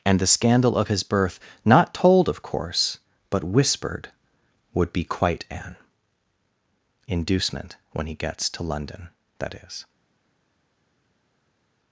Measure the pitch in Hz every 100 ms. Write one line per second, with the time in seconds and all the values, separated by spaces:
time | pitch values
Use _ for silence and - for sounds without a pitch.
0 | 98 95 92 - 117 123 123 104 104 101
1 | - 101 92 - - - 107 135 165 -
2 | 185 185 175 - - - 82 - - -
3 | _ _ _ 95 85 110 139 - - -
4 | - _ _ _ _ _ _ 92 85 95
5 | 80 - 90 80 - - - - _ _
6 | _ _ _ _ _ _ _ _ _ _
7 | - 87 80 95 - 71 - - _ -
8 | 78 78 78 - - - 82 73 71 -
9 | 85 _ _ _ - - - - - _
10 | _ _ _ _ _ _ _ _ _ _
11 | _ _ _ _ _ _ _ _ _